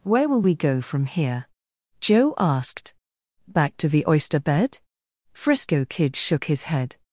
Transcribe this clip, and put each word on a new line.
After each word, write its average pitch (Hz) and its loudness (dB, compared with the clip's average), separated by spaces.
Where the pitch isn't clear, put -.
"Where 240 2
will 269 2
we 185 2
go 135 0
from 139 -2
here?" 131 -4
Joe 247 4
asked. 139 -2
"Back 147 0
to 160 0
the 147 2
oyster 156 2
bed?" 156 0
'Frisco 170 0
Kid 139 -2
shook - -2
his 151 -2
head. 131 -4